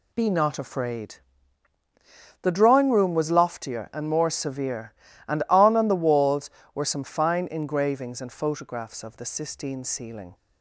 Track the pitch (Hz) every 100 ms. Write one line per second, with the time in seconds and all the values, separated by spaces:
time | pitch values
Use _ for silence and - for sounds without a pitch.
0 | _ - 226 175 151 143 131 139 123 117
1 | 104 - _ _ _ _ _ _ _ _
2 | _ - - _ 185 175 226 269 277 220
3 | 190 165 156 170 175 - 143 117 101 147
4 | 151 156 165 - 151 131 135 117 110 _
5 | _ - - 151 - 185 208 226 220 185
6 | 165 147 139 143 - _ _ - 147 147
7 | 135 - 160 175 185 160 147 147 143 135
8 | 123 123 127 - 151 147 131 120 113 -
9 | 113 - 120 - 151 - 139 131 127 -
10 | 113 113 90 92 _ _